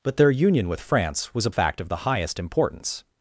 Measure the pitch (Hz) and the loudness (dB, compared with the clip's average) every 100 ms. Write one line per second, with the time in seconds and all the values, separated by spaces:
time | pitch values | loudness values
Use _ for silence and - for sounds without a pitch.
0 | 139 131 147 135 190 156 87 82 - 135 | -4 4 4 6 4 4 0 -4 0 0
1 | 82 71 - 120 110 98 80 - 87 85 | 0 -4 -6 -4 -2 0 0 -2 -8 -4
2 | 131 123 82 - 87 - 135 - - - | -2 -2 -4 -6 -4 0 0 -2 -12 -12
3 | _ _ | _ _